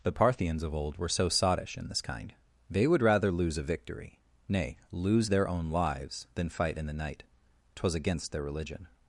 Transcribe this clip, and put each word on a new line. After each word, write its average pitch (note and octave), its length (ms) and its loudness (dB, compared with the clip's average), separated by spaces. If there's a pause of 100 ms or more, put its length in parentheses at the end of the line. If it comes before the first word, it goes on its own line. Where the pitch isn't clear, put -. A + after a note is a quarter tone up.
The B2+ 80 0
Parthians G2 520 2
of D2+ 100 -4
old D2+ 240 -4
were F2 120 -4
so F#2 200 2
sottish - 480 0
in E2 100 -8
this - 140 -4
kind, B1 320 -10 (380)
they G#2 160 4
would D#3+ 160 4
rather G#2 280 6
lose E2+ 280 2
a D2+ 40 -6
victory, - 560 -6 (300)
nay F2 280 -2 (140)
lose G2+ 380 2
their G2 180 4
own E2+ 240 -4
lives, D2 560 -2 (100)
than F2 120 -2
fight E2 300 -2
in D#2 80 -6
the D2+ 80 -6
night, D2+ 300 -6 (520)
'twas F2+ 180 -2
against E2 380 -2
their D2+ 120 -4
religion. D2+ 440 -8 (220)